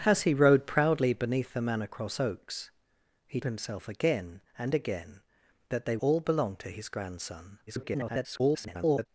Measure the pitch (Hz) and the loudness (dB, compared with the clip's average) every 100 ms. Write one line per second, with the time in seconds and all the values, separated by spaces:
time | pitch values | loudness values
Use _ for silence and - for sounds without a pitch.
0 | 214 202 180 139 143 139 - - 156 156 | 4 4 2 6 8 8 6 2 4 4
1 | 127 120 117 131 123 127 117 113 104 - | 2 2 0 -2 -2 -2 -2 -2 -4 -6
2 | 107 - 123 90 - - - _ _ _ | -8 -2 -2 -2 -10 -12 -12 _ _ _
3 | _ _ _ 127 131 110 - 98 - 101 | _ _ _ -4 -4 -6 -8 -8 -10 -2
4 | 165 123 87 101 _ - 123 151 127 90 | 0 0 -4 -14 _ -8 -2 -2 -2 -6
5 | 87 90 _ _ _ _ _ 120 - 113 | -8 -20 _ _ _ _ _ -4 -2 0
6 | 135 160 160 160 113 95 95 92 - 107 | 2 2 0 0 -2 -4 -12 -12 -8 -8
7 | 95 87 - 85 90 101 - 123 - 117 | -8 -8 -12 -14 -16 -20 -10 -10 -4 -4
8 | 113 117 127 - 135 156 - 90 160 143 | -2 -4 -6 0 2 2 -4 -2 0 0
9 | - | 0